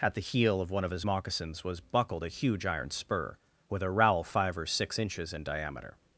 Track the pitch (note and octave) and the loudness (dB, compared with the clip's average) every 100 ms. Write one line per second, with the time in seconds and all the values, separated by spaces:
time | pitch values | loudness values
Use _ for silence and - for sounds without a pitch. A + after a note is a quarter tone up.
0 | G#2 - - B2+ A2+ F#2+ F2+ F#2+ F#2 F2+ | 0 -2 -2 4 4 4 0 0 0 0
1 | G2+ F#2+ G2+ - D#2+ D#2+ F2+ F2 - A#2+ | 0 0 -2 -6 -6 -6 -6 -6 0 2
2 | A#2 E2 E2+ - C3+ G2+ F#2+ D#2+ C2 - | 2 -2 -6 -2 0 0 -2 -2 -4 -8
3 | - F#2+ A1+ - _ _ _ G2 F#2 F#2+ | -2 -2 -2 -10 _ _ _ -2 0 6
4 | A2 F2+ E2+ G#2+ F#2+ E2+ D#2+ - G#2 - | 6 6 2 2 2 -2 -4 -2 -2 -2
5 | G#2+ - E2 D#2 D2+ D2+ D2+ C2+ - - | -4 -4 -6 -6 -4 -4 -4 -8 -12 -18
6 | _ | _